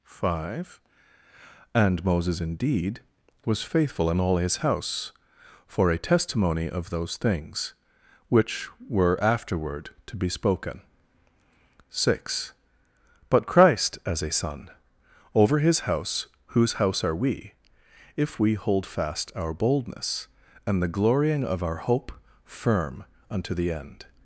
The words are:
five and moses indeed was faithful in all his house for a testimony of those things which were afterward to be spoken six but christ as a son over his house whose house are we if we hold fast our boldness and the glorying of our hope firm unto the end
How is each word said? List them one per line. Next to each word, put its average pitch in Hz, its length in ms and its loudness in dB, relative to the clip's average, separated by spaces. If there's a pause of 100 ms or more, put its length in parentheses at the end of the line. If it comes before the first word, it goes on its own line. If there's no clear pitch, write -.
five 90 760 -4 (920)
and 95 300 4
moses 87 380 2
indeed 92 600 -2 (440)
was 110 180 0
faithful 139 460 0
in 85 100 2
all 92 180 2
his 90 200 0
house - 560 -4 (520)
for 92 240 2
a 85 80 2
testimony 85 720 0
of 87 200 -6
those 85 280 -6
things 87 560 -4 (540)
which - 420 2 (180)
were 90 360 2
afterward 78 680 -2 (180)
to - 100 -12
be 92 100 -2
spoken 90 540 -2 (1080)
six - 600 -2 (760)
but 127 180 2
christ 175 580 6
as 82 160 -2
a 78 100 -4
son 73 380 -6 (640)
over 113 260 6
his 160 220 2
house - 460 -4 (200)
whose 117 260 2
house 95 320 0
are 80 100 0
we 110 380 -4 (640)
if 147 200 -2
we 107 180 4
hold 98 300 0
fast - 480 -4
our 80 200 -4
boldness 120 720 -2 (400)
and 95 160 2
the 85 100 -2
glorying 135 520 2
of 90 180 -2
our 82 140 -2
hope - 340 -2 (320)
firm 87 640 -2 (240)
unto 92 240 -4
the 87 180 0
end 73 360 -10 (180)